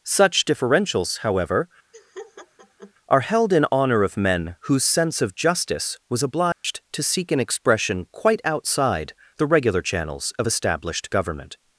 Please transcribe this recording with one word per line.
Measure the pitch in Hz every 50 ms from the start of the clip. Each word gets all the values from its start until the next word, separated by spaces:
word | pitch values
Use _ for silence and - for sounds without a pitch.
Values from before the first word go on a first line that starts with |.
| _
Such | - - - 196 180 - - -
differentials, | - 151 - 131 120 139 175 208 - - 104 90 - - -
however, | - 113 95 92 87 - 92 113 165 _ _ _ _ _ _ 440 _ _ _ 370 453 - _ - - _ _ _ - _ _ _ - 202 _ _ _
are | - 131 135
held | 123 - 208 226 233 202 185
in | 156 147 -
honor | - 135 135 131 120 107 98
of | 92 -
men | 107 98 95 92 87 82 82 87 _ -
whose | - 143 135 -
sense | - - 170 165 165 - -
of | 135 101 -
justice | - - 160 175 170 - - - 76 - - - - _ _
was | 123 113 139
obliged | 135 131 160 180 175 170 _ - - - - _ _
to | - - 143
seek | - - 190 175 -
an | 160 135
expression | 117 - - - _ 131 113 107 - - 98 90 85 _
quite | - - - 220 226 - -
outside | 160 156 147 _ - - - 139 123 98 80 78 - - _ - _ _
the | - 151
regular | 143 170 156 123 113 90 90
channels | 82 - - 87 80 78 71 69 - - - -
of | 113
established | 117 - - - 101 82 78 - 85 80 - - -
government. | - 98 90 90 78 71 67 - - _ _ _ _